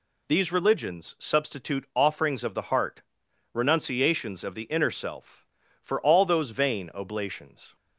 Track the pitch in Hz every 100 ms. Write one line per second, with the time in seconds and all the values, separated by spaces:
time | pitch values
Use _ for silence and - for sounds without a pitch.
0 | _ _ _ 170 185 180 190 202 110 87
1 | - - - 151 - 139 - 135 - 123
2 | 147 - 156 131 113 98 - 131 98 -
3 | _ _ _ _ _ 117 127 165 - 123
4 | 143 165 113 92 101 95 113 160 139 -
5 | 90 71 _ - _ _ _ _ - 135
6 | 143 175 180 165 135 110 139 107 87 98
7 | 95 107 101 - 71 - - _ _